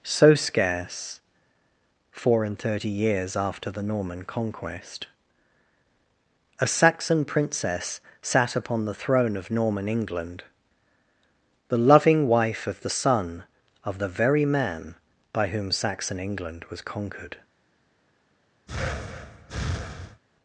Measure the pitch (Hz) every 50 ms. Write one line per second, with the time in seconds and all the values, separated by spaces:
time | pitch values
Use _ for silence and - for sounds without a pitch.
0 | _ - - - 147 151 156 143 - - - 110 98 90 90 87 95 - - -
1 | - - - - _ _ _ _ _ _ _ _ _ _ _ _ _ _ _ _
2 | _ _ _ - - 127 117 113 110 104 104 - - 117 107 104 - 110 101 101
3 | 107 110 104 95 92 92 - 101 98 98 90 - - 117 98 104 101 104 107 104
4 | 98 90 87 90 92 - - 120 113 110 104 - - 82 85 85 - - - -
5 | - - _ _ _ _ _ _ _ _ _ _ _ _ _ _ _ _ _ _
6 | _ _ _ _ _ _ _ _ _ _ _ - 131 - - - 170 165 160 -
7 | - - 165 160 143 - - 151 147 143 - - - 95 87 90 - - - -
8 | _ - - _ - - - 135 123 123 - 127 - - 120 113 107 107 101 -
9 | - - 135 127 123 113 101 95 92 - 113 113 113 113 104 98 98 104 110 117
10 | 110 - 87 87 85 87 90 87 - - _ _ _ _ _ _ _ _ _ _
11 | _ _ _ _ _ _ _ _ _ _ _ _ _ _ 127 117 117 131 147 147
12 | - 160 160 156 147 123 117 117 113 113 107 - - 104 95 - - 98 - -
13 | - 139 127 110 90 85 85 87 - _ _ _ _ _ _ _ _ 104 95 98
14 | 101 95 87 110 113 127 143 151 147 143 143 143 131 98 82 80 78 78 82 _
15 | _ _ _ _ _ _ - 113 107 92 104 107 101 95 - - - 110 95 -
16 | - - 104 90 92 101 101 92 90 82 82 85 85 - 87 82 - - - 107
17 | 104 95 - - - 76 - - _ _ _ _ _ _ _ _ _ _ _ _
18 | _ _ _ _ _ _ _ _ _ _ _ _ _ - - - - 131 65 69
19 | - - - - - - - - - - - - - - - - - - - -
20 | - - - _ _ _ _ _